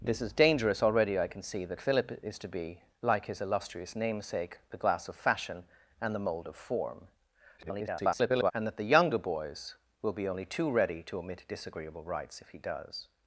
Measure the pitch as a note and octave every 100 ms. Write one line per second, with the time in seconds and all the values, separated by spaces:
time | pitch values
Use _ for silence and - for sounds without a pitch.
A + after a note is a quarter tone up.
0 | - A2+ A2+ - D#3 D3 A2 F#2+ A2+ A2
1 | G#2 F#2+ F2 G2 - G#2 F2+ F2+ - C3+
2 | A#2+ A#2+ G#2+ - G2 F#2 E2 F2 _ _
3 | A#2+ G#2+ - G2+ G2 G2+ - F2 F2+ A2
4 | A2+ G#2+ - G2 F2 - _ - G#2 F2
5 | - - C3 A2 - F2 F2+ - _ _
6 | A2+ G#2+ G2 E2+ D#2+ - - A#2+ B1+ B1+
7 | F#2 _ _ _ - - E2+ G2+ G#2 F2
8 | G2 F2 A#2+ B2+ G2 A2+ A2 - G#2+ D3+
9 | F3 A2+ F2+ D#2 D2+ D2+ - - _ _
10 | A2 G2 F#2+ F#2 F#2+ - E3 A#2 F2+ E2
11 | - F#2+ F2 F2 - F2+ - E2 D#2 D#2+
12 | D#2+ E2 D2 - - D#2 E2+ D2 - -
13 | - _